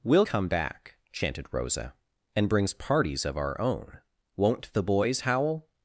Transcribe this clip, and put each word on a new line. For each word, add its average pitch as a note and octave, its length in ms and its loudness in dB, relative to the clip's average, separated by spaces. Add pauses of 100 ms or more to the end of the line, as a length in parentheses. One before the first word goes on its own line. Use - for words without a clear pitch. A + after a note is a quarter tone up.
"We'll E3 220 6
come G#2 280 2
back," E2 500 -4 (140)
chanted - 400 -4
Rosa, B1 420 -4 (420)
"and G#2 140 2
brings G2+ 240 2
parties G#2 520 0
of C#2+ 120 -2
our C#2 220 -4
own. F#2+ 400 -4 (360)
Won't G#2 380 0
the G2+ 100 2
boys G2+ 380 2
howl?" D3 460 -2 (160)